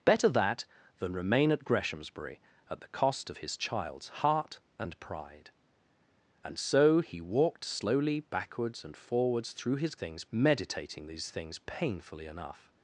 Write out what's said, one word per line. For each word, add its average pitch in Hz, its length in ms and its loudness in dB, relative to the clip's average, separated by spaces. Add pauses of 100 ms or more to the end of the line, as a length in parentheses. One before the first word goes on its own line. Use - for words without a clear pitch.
Better 220 240 8
that 113 360 2 (340)
than 92 140 -2
remain 107 380 4
at 147 120 0
Greshamsbury 78 760 -2 (300)
at - 100 -8
the - 80 -20
cost - 420 -2
of - 80 -10
his - 200 -8
child's 78 500 -6
heart - 520 0 (200)
and 90 200 -6
pride. 76 520 -12 (920)
And - 140 -8
so 156 440 6
he 87 200 -10
walked 117 420 0
slowly 147 580 0
backwards 117 600 -6
and - 140 -14
forwards 123 540 -2
through - 240 -2
his 151 200 -4
things, 80 340 -10
meditating 110 760 0
these 80 240 -10
things 82 300 -8
painfully 82 640 -6
enough. 78 460 -14 (120)